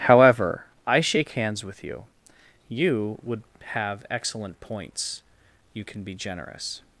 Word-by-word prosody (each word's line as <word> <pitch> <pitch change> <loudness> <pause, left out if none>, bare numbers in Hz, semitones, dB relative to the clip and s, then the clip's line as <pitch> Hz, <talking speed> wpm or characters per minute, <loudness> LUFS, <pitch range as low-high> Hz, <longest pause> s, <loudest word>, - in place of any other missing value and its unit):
"However, 125 -2 +8 0.2
I - - +7
shake 155 -2 +2
hands 110 -3 -2
with 95 0 -14
you: - - -10 0.6
you 115 -7 0
would 115 -2 -7 0.3
have 105 0 -3
excellent 110 -6 -5
points; - - -6 0.5
you 110 - -9
can 105 +1 -12
be 95 -1 -11
generous. 90 - -8
110 Hz, 130 wpm, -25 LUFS, 100-120 Hz, 0.6 s, However